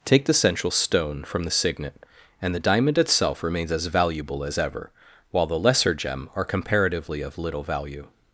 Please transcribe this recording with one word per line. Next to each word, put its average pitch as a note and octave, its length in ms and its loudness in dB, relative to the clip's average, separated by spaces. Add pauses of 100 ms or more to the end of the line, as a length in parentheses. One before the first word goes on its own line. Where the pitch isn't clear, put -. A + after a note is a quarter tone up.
Take C#3 200 6
the - 80 4
central F2 380 2
stone D2+ 520 0
from F2 200 -4
the E2 80 -4
signet, - 540 -4 (360)
and F2+ 140 -2
the F2 40 -4
diamond A#2+ 400 2
itself F#2+ 460 2
remains E2+ 280 -2
as D#2+ 140 -2
valuable D#2 580 0
as C#2+ 140 -4
ever, D2 340 -4 (400)
while E2+ 140 2
the D#2+ 120 -2
lesser G2+ 360 4
gem C2+ 420 -6
are F#2+ 80 -2
comparatively F2 800 0
of C#2 160 -8
little D#2 260 -4
value. D2 440 -6 (260)